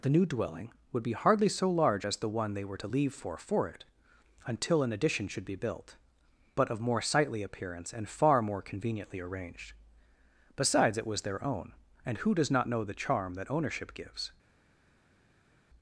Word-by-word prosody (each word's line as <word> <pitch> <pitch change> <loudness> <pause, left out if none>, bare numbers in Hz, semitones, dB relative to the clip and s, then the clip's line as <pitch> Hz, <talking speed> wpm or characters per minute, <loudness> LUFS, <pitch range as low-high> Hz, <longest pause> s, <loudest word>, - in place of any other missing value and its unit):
The 135 - 0
new 165 +7 +7
dwelling 110 - -4 0.2
would 125 -3 -2
be 120 - -1
hardly 210 - +6
so 190 0 +2
large 150 - +3
as 100 - 0
the 115 - -3
one 110 -1 -2
they 100 0 -5
were 100 -1 -8
to - - -8
leave 135 +1 +1
for 140 - -8
for - - 0
it, - - -14 0.6
until 145 +7 +2
an 120 -4 0
addition 150 -4 +1
should 100 0 -7
be 100 - -7
built, 90 - -6 0.6
but - - +3
of 115 -2 -4
more 120 -2 +1
sightly 145 -7 +3
appearance 90 0 -8
and 110 -3 -7
far 145 +2 +6
more 100 -2 -3
conveniently 100 -2 -6
arranged. 90 -1 -9 0.8
Besides 115 - +5
it 115 - -4
was 105 -2 -2
their 100 0 -5
own, 140 -1 -4 0.3
and - - -4
who 220 0 +2
does 155 -7 +2
not 125 -3 +3
know 115 -2 0
the 100 0 -8
charm 95 -1 -1
that 95 0 -8
ownership - - -2
gives? - - -7
110 Hz, 185 wpm, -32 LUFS, 100-140 Hz, 0.8 s, new